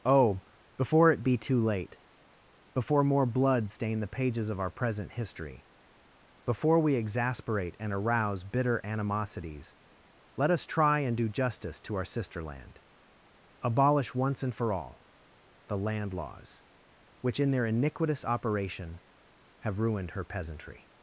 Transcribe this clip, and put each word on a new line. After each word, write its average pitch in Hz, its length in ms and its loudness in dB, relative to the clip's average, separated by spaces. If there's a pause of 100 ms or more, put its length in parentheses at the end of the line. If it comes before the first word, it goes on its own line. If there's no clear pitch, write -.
Oh, 123 380 6 (360)
before 160 340 6
it 113 100 0
be 127 160 4
too 123 260 2
late, 104 360 -2 (720)
before 143 300 2
more 139 240 4
blood 123 420 2
stain 110 300 -2
the 107 80 -4
pages 117 420 -2
of 98 100 -4
our 92 120 -2
present 104 400 -4
history, 78 560 -8 (760)
before 156 360 2
we 151 160 4
exasperate 110 840 -2
and 107 140 -4
arouse 104 500 0
bitter 120 400 0
animosities, 101 920 -4 (600)
let 156 160 2
us - 140 0
try 147 340 2
and 120 160 0
do 113 120 0
justice 117 520 -4
to 107 160 -6
our 92 80 -2
sister 90 400 -6
land. 67 340 -14 (840)
Abolish 135 540 2
once 131 300 0
and 127 100 -2
for 117 160 0
all 78 320 -6 (640)
the 101 120 -2
land 104 340 -2
laws, 65 500 -8 (580)
which 127 200 -2
in 139 100 2
their 127 140 2
iniquitous 139 600 0
operation 101 760 -2 (600)
have 104 200 -4
ruined 104 300 0
her 95 120 -6
peasantry. 82 680 -10 (120)